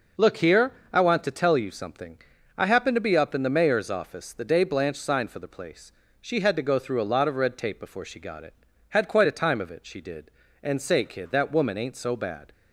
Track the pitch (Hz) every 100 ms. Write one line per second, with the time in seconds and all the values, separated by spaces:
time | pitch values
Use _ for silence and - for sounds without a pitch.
0 | _ - 214 - 165 196 262 - _ 180
1 | 175 - - - 175 147 101 - 90 -
2 | 82 82 - _ _ - 190 240 254 233
3 | 208 170 143 139 131 151 165 117 98 92
4 | 80 90 - - 113 165 185 135 143 139
5 | - 135 110 95 87 - 87 - - _
6 | _ _ - 240 202 160 139 135 - 127
7 | 104 123 143 131 131 - 113 92 87 95
8 | 87 87 87 78 80 _ _ _ _ 208
9 | 208 214 180 - 165 120 87 85 - 98
10 | 87 80 76 _ _ _ 143 139 - 165
11 | 101 - 87 135 139 151 131 98 127 -
12 | 123 120 95 78 76 _ _